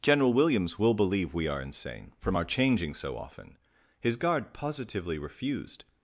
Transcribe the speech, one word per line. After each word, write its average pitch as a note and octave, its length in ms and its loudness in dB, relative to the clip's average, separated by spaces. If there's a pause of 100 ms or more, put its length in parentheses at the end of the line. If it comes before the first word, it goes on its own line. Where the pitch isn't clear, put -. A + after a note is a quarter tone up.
General C#3+ 320 4
Williams A#2+ 460 2
will A2+ 160 6
believe F#2 400 2
we E2 120 0
are C#2+ 140 -2
insane B1+ 560 -10
from - 180 -2
our E2+ 120 2
changing A2 480 0
so C2+ 240 -6
often. - 400 -14 (420)
His A#2 160 0
guard D#3+ 380 -2
positively G#2+ 640 -4
refused. A2 680 -6 (200)